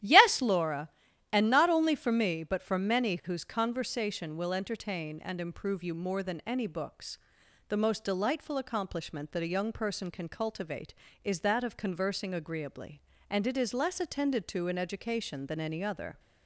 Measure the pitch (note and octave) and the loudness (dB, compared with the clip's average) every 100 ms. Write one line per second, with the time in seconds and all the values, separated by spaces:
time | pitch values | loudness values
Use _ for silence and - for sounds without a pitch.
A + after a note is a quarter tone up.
0 | G3+ E4 A4+ - A#3+ F3+ D#3+ C#3+ D#3 _ | 10 10 10 6 2 4 2 -2 -6 _
1 | _ _ _ G#3 G#3+ C4 F4 D#4+ D#4+ C#4+ | _ _ _ 4 6 8 8 6 4 2
2 | - A3+ G#3 D#3+ D#3+ F#3 - F#3 G3 A#3+ | 2 2 2 0 -2 -4 0 0 2 2
3 | A#3+ F3 - F3 - A#3 A#3 A#3+ A#3+ B3 | 2 0 -2 -6 -4 -2 0 0 -4 -2
4 | G#3 - D#3+ D#3 F3 F#3 G3 A3 - F3+ | -2 -4 -6 -4 -2 -2 -4 -6 -4 -4
5 | D#3 D#3 - F3+ F3 - G3+ G3 F3 E3 | -4 -8 -8 -6 -6 -4 -4 -2 -4 -4
6 | F3+ F#3+ F#3 F3 - B3+ G#3+ D#3 C#3+ - | -2 -2 -4 -6 -4 -4 -2 -4 -8 -10
7 | - - _ _ _ _ _ G#3 A3 G#3+ | -14 -14 _ _ _ _ _ 0 2 0
8 | - F#3 G#3+ D#4 - C#4 B3+ A3 F#3 E3+ | -2 0 0 -2 -4 -6 -2 -4 -2 -6
9 | - D3+ D3 F3 E3+ F#3 G#3+ - G#3+ - | -6 -10 -6 -4 -2 -2 -2 -2 -4 -4
10 | F3+ - E3+ - A3 - D#3+ C#3+ - - | -8 -8 -10 -4 -6 -4 -8 -8 -10 -20
11 | - - - F3+ G#3 A3+ A#3+ - G#3 E3+ | -20 -8 -4 0 2 2 0 -4 -4 -2
12 | F#3+ F#3+ F#3+ F3+ D#3 D#3+ C#3+ - G#2+ D3 | -2 -2 -4 -6 -4 -6 -6 -10 -14 -16
13 | _ _ _ G#3 G#3+ C4 A#3+ B3 E4 - | _ _ _ 0 0 0 0 0 -2 -2
14 | F4 - C#4+ C4 - F3+ F3 F3+ F3+ G3 | -6 0 0 0 -2 -4 -2 -2 -4 -6
15 | - A#3 - C#3 C#3 D#3+ D#3 D#3+ G#3 F#3 | -4 -4 -4 -8 -4 -4 -2 -2 -4 -4
16 | E2+ - _ _ | -8 -12 _ _